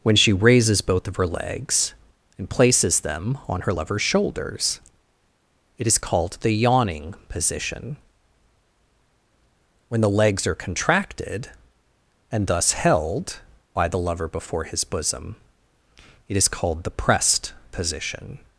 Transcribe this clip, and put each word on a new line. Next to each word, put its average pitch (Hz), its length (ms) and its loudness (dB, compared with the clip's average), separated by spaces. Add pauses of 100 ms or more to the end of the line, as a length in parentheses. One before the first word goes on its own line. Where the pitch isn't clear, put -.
When 110 120 6
she 104 180 4
raises 110 480 6
both 92 260 0
of 104 100 -8
her 92 100 0
legs, - 640 -4 (440)
and 98 120 -8
places 123 520 4
them 90 360 -4 (100)
on 92 140 -2
her 98 120 0
lover's 92 320 -2
shoulders, - 760 -2 (1000)
it 113 80 -2
is 110 100 4
called 87 440 -2
the 113 100 0
"yawning 107 640 0 (140)
position." - 680 -6 (1900)
When 113 120 0
the 107 80 4
legs 101 380 2
are 92 80 0
contracted, - 920 -4 (840)
and 104 180 0
thus 87 240 2
held 107 680 0 (340)
by 87 140 0
the 90 120 -2
lover 85 280 -2
before 82 380 -6
his - 180 -6
bosom, 80 540 -6 (880)
it 98 80 -6
is 98 140 4
called 87 340 -2
the - 80 -4
"pressed - 640 2 (180)
position." 87 680 -8 (200)